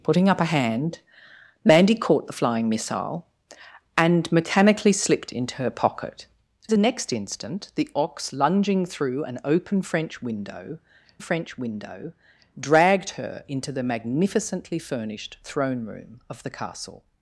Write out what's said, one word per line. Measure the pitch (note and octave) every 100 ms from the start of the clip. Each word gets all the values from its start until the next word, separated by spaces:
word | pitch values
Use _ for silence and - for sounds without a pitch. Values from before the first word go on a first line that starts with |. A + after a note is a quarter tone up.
Putting | - E3 F#3+
up | F3+
a |
hand, | E3 D#3 A#2 A2+ D#3+ - _ - - - - _
Mandy | - D#3+ G3
caught | A3+ - D3+
the | -
flying | - C3 A2+ A2+
missile | A2 - G#2+ G2+ E3 - _ _ - - - _
and | - E3 F3 E3
mechanically | E3 E3 G3 G3+ G#3 G#3
slipped | G3 - D#3 -
into | A#2 B2 -
her | B2
pocket, | - A2 - - - - _ _ _ -
the | G#3+
next | G#3+ A#3+ -
instant | A2+ G2 - A2 F#3+ -
the | - D3+
ox | C#3+ D#3 - -
lunging | C3+ D3 G3 G3+ F#3+ F3+
through | - C#3 B2+
an | D3+ B2
open | C#3 E3 - G3
French | F#3 E3 D#3+ -
window | A#3+ - G3 F2+ F#2 D#3 _ _ _ _
French | - E3 - -
window | A#2+ G#2+ G2+ F#2+ D#3 - _ _ _ -
dragged | C3 D#3 F3+ G3 -
her | - A2 - -
into | C3+ B2+
the | C3
magnificently | B2 A#2 A#2 C3+ G3 A3 - F#3 - E3
furnished | - B2+ A2 G#2+ - -
throne | - D3 C3+ B2 A2
room | F#2+ - A#2+ _
of | -
the | C3+
castle. | - G2 - - - _ _